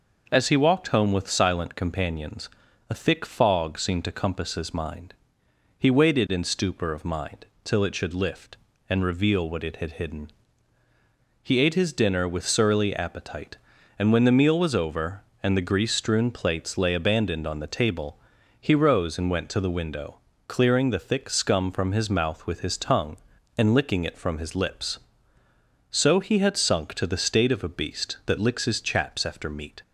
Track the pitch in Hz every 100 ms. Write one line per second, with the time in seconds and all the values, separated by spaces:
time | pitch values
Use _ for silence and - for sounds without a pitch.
0 | _ _ _ 131 123 143 151 185 - 110
1 | 104 98 95 - 92 87 85 - 90 87
2 | 87 80 76 - - _ _ _ _ -
3 | - 165 - - 113 90 80 76 - 90
4 | 85 - 98 90 87 - 82 85 80 82
5 | 90 - _ _ _ _ _ _ 135 127
6 | 160 139 101 90 85 - 95 - 85 76
7 | 85 80 71 - - _ - 107 98 -
8 | 92 87 92 - - - _ _ _ 95
9 | 90 87 104 98 82 82 80 - 80 -
10 | 82 76 76 _ _ _ _ _ _ _
11 | _ _ _ _ - 127 156 185 175 -
12 | 104 92 90 87 - - 107 104 104 -
13 | 87 90 - 76 - - _ _ _ -
14 | 104 113 123 127 147 165 175 113 80 80
15 | 82 98 _ _ 98 95 90 98 113 -
16 | - 110 120 117 90 82 - - 90 87
17 | 82 110 104 80 78 78 76 - 117 82
18 | 73 - _ _ _ _ - 151 151 113
19 | 85 85 90 85 82 107 92 87 80 76
20 | 71 - _ _ - - 123 127 135 98
21 | - 131 - - - 98 92 92 95 104
22 | 107 92 80 82 - 85 92 - - 123
23 | 76 - _ _ _ - 107 120 143 92
24 | 82 - 92 80 80 92 90 - - -
25 | _ _ _ _ _ _ _ _ _ -
26 | 143 185 190 214 196 - - 87 76 -
27 | 87 92 - 113 123 117 85 - 76 -
28 | - - - - 110 120 - 107 - 95
29 | 71 - 85 - 78 76 73 - _